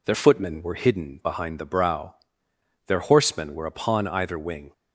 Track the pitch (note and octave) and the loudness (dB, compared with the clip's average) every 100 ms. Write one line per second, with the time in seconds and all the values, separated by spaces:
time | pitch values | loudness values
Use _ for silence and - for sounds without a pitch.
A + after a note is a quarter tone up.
0 | - G#2+ D3 C#3+ F#2+ D#2 F2 F2 B2+ G2 | 0 4 6 6 -2 -6 -8 0 0 0
1 | D2 C#2+ E2 D#2 E2 D#2 D2 F#2 F2+ D#2 | -8 -6 -6 -4 -6 -6 -4 0 0 0
2 | D#2+ _ _ _ _ _ _ _ - F#2 | -8 _ _ _ _ _ _ _ -2 -2
3 | - D3 - - D2 D2+ D#2+ - - G#2+ | 6 4 4 -4 -10 -8 -10 -6 -2 0
4 | G2 F#2 F2 E2+ D#2+ D#2 C#2+ _ _ | 0 -2 -4 -6 -8 -10 -14 _ _